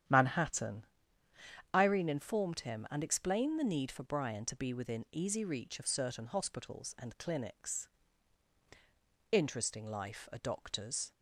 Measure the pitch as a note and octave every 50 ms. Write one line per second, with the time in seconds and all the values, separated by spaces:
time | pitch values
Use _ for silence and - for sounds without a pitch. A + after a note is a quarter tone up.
0 | _ _ C#3 C3 C3 C3 - - C#3+ - - - A#2 A2 G2+ G#2+ - _ _ _
1 | _ _ _ _ _ _ _ - - - - - - _ - F#3 G3 G3+ G3+ G3
2 | F3 D#3+ C#3+ D3 - - A#3 G#3+ G3 F3 E3 - - B2 A2+ A2 A2 - C#3+ D3
3 | D#3+ D3 - - - F3+ F#3+ A3 C4 D4+ D#4 D#4 D4 A3+ E3+ C#3+ C3+ C3 - -
4 | C3 - C#3+ D3 C#3 A#2+ G#2+ G#2 A2 - - - C3+ B2+ B2 B2 B2 A#2+ A#2 A2+
5 | A#2 _ - D#3 F3 G3+ G3+ A3 G#3+ F#3 D3+ B2 - - - - - - - -
6 | B2+ B2 A#2+ - A2+ A#2 - G3 - - - B2 - - - - - - - -
7 | B2+ A#2+ - _ - F3 E3 C#3+ A#2 - - _ - - - - - - _ _
8 | _ _ _ _ _ _ _ _ _ _ _ _ _ _ - - - _ _ _
9 | _ _ _ _ _ _ - G3+ D#3 C3+ - B2 - - - G#2+ A2 G#2+ G#2+ G#2
10 | G2 G2+ G#2+ - - - - - - B2+ G#2+ - _ - - - G2+ A#2 C3+ -
11 | - - _ _